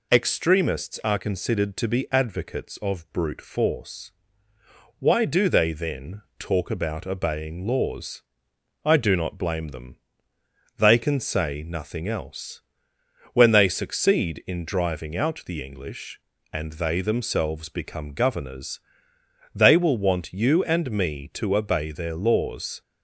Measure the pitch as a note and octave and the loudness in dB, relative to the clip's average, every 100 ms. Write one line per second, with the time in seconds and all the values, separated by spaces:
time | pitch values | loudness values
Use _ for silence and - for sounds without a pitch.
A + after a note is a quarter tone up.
0 | _ B2 - - D#3+ G3 D3 D#2+ - - | _ 2 2 -2 2 4 4 0 -4 -6
1 | G#2+ G#2 G#2 F#2+ - G#2 G#2 - A2 A#2+ | -2 0 -2 -4 0 0 0 -2 -2 -2
2 | - C3 B2+ F#2+ - D2 - - G2+ F#2 | 0 0 0 -4 -6 -8 -10 -6 -4 -4
3 | - F#2 D#2+ D2 - - A2 B1+ - - | -4 -2 -2 -2 -8 -2 0 -2 -10 -16
4 | - _ _ _ _ _ _ - - _ | -18 _ _ _ _ _ _ -20 -20 _
5 | C3+ A3 G3+ D#3+ G3+ G#2 E2 D2+ E2 C2 | 2 4 2 2 4 4 2 -2 -6 -6
6 | C#2 G#2 _ _ - F#2+ - G2+ D#2+ D#2 | -10 -12 _ _ 0 0 0 -4 -2 -4
7 | F2+ F#2 E2 D#2 D#2 E2+ G2 B2+ D#2+ C2 | -6 -4 -2 -4 -6 -6 -2 0 -2 -4
8 | - - _ _ _ _ _ _ - D#3 | -12 -16 _ _ _ _ _ _ 2 4
9 | G#2+ F2+ E2 - F2 E2 D#2+ C2 B1+ B1+ | 4 2 0 -2 -2 -2 -6 -10 -14 -18
10 | _ _ _ _ _ _ _ - G#2+ A#2 | _ _ _ _ _ _ _ 2 4 6
11 | D3 C#3+ - G2 D#2 D2 E2 E2+ D2 E2 | 2 -2 0 -2 -2 -4 -6 -8 -6 -6
12 | F2 G#2+ C2+ - - - _ _ _ _ | -4 -6 -8 -14 -14 -16 _ _ _ _
13 | _ _ - - A#2+ G#2+ G2+ - G2 - | _ _ -2 6 8 8 6 2 -6 0
14 | - G3+ F2 D2+ - F2+ E2 F#2+ F2 D#2 | 2 2 0 -4 -6 -6 -2 0 0 -2
15 | D#2 E2 D3+ D#3 - D#2+ C2+ C#2+ C#2 A#2+ | -6 -2 -4 -4 -8 -8 -8 -10 -10 -10
16 | - - _ _ _ D#2 D#2+ D#2 E2 F2 | -14 -18 _ _ _ -8 -6 -2 0 0
17 | F#2 A#2 - F2+ D#2 D#2 D#2+ - D#2 D#2+ | 0 -2 0 0 0 -4 -6 -8 -6 -8
18 | D2 C#2+ C3 F2+ C2+ C2 C2+ - _ _ | -8 -2 -2 0 -8 -10 -12 -14 _ _
19 | _ _ _ _ _ G2 G#2+ E3 F3 A#2 | _ _ _ _ _ 6 6 8 4 2
20 | G2 F#2 - F#2+ A#2+ E3 E3 E3+ C#3+ G#2+ | 2 2 -2 -2 2 2 0 -2 0 0
21 | F2 C#2+ C#2 - G#2 G2+ G#2+ E2+ D#2 D2+ | 0 -2 -10 -6 0 0 2 -2 -2 -6
22 | E2 E2 G#2+ A2 D2 A#1+ - - _ _ | -6 0 2 2 2 -6 -10 -12 _ _